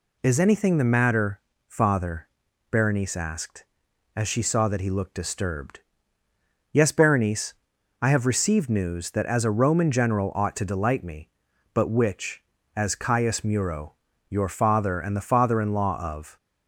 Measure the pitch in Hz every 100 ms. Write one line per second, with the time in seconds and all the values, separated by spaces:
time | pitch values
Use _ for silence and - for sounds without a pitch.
0 | _ _ 131 127 190 208 196 165 120 120
1 | 123 113 104 101 _ _ _ - 107 98
2 | 90 82 - _ _ _ _ 117 107 101
3 | 98 90 80 80 - - _ _ _ _
4 | _ - 107 120 107 117 110 98 95 95
5 | 92 - 87 - 92 76 69 - _ _
6 | _ _ _ _ _ _ _ - 151 -
7 | 156 139 107 104 - _ _ _ _ _
8 | 127 143 123 113 - 214 127 107 90 87
9 | 85 107 - 120 110 104 135 170 165 123
10 | 117 107 98 92 101 - 95 95 107 131
11 | 87 76 - _ _ _ _ - 95 113
12 | 113 - - - _ _ _ - 104 -
13 | - 120 117 104 110 107 92 78 76 _
14 | _ _ _ 98 95 - 110 107 101 90
15 | 90 101 - 123 123 113 104 104 101 76
16 | 82 76 78 - _ _